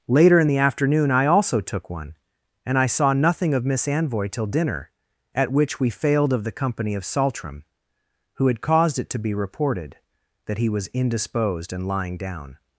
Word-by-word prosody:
Later 170 +7 +8
in 160 - +4
the 140 -2 +2
afternoon 140 +1 +2
I 130 +1 +4
also 170 - +4
took 95 -1 -7
one, 80 -2 -10 0.5
and 130 +1 0
I 130 - +4
saw 135 +2 +2
nothing 160 +2 +2
of 130 -1 -1
Miss 135 0 0
Anvoy 140 -9 -2
till 110 +1 -4
dinner, 155 +9 -3 0.4
at 130 -1 0
which 145 0 +1
we 125 -2 +2
failed 145 +3 +1
of 120 -5 0
the 115 - -5
company 120 -7 -4
of 100 -2 -6
Saltram, 90 - -3 0.7
who 135 - +1
had 120 -3 -1
caused 160 -1 +2
it - - -5
to 125 - -3
be 110 -1 -3
reported 100 - -4 0.5
that 105 -1 -5
he 115 -1 0
was 105 -3 -3
indisposed 115 -7 -2
and 90 0 -6
lying 95 -2 -4
down. 85 -8 -10
125 Hz, 190 wpm, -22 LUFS, 100-145 Hz, 0.7 s, Later